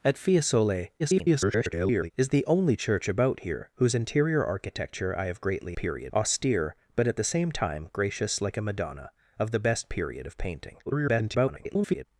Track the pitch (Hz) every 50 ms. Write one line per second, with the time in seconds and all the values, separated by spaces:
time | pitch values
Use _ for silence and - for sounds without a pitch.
0 | - 135 139 - - 190 185 170 151 - - 117 107 104 98 90 90 - _ _
1 | 160 143 185 190 - 175 156 - 92 98 - 107 - - - 85 90 98 117 95
2 | 80 85 _ - 131 127 - 143 - - 160 185 190 160 113 - - - 107 92
3 | - 120 92 107 123 131 - - - 90 76 - - _ _ - 123 120 117 120
4 | 113 - - 147 147 160 160 151 - - 95 98 - 101 _ - - - - -
5 | 95 92 92 90 95 92 87 - - 95 98 - - 87 87 - - 87 73 65
6 | 67 64 - 107 107 - - - - 135 117 87 78 76 - _ _ _ _ -
7 | 120 120 110 - 107 - - 170 175 170 151 - 117 85 73 76 80 - - 101
8 | 101 101 - - 107 104 - - 101 98 - 107 104 104 101 101 87 76 71 71
9 | 69 - _ _ _ _ _ - 113 113 113 110 104 117 113 - - _ - -
10 | 82 69 60 67 65 - - - - 95 85 - - - - - _ - - 147
11 | 147 139 117 113 110 107 - 120 127 135 143 - - - - 196 202 - 180 139
12 | - _ _